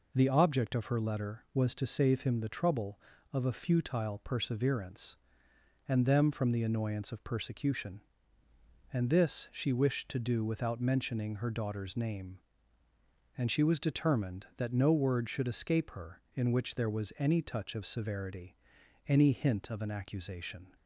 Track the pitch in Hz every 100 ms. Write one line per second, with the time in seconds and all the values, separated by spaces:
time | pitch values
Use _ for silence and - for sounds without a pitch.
0 | _ 127 131 135 170 135 110 120 - 120
1 | 110 107 104 110 _ 135 127 - 127 -
2 | 135 131 135 117 113 - 175 135 101 107
3 | - - _ 135 127 - - 170 - 120
4 | 110 101 - 123 - 110 127 127 92 92
5 | - - _ _ _ _ _ _ - 127
6 | 123 143 151 - 123 120 113 113 107 107
7 | 101 110 - 113 - - 143 131 101 98
8 | _ _ _ _ _ _ - - - 127
9 | 123 170 165 - - - 143 123 139 -
10 | - 127 117 117 110 110 117 117 123 131
11 | - 113 107 104 117 113 104 101 98 120
12 | 117 101 92 92 _ _ _ _ _ _
13 | _ _ _ - 120 - 151 165 160 -
14 | 165 127 95 92 - - 120 123 143 160
15 | 135 123 120 - 123 - - 165 156 101
16 | 82 - _ - 123 123 120 - 113 107
17 | 107 - 143 170 - 113 - 110 101 -
18 | 107 98 98 92 90 _ _ _ _ _
19 | - 143 147 123 - 104 - 107 107 104
20 | 98 98 87 87 - 87 92 _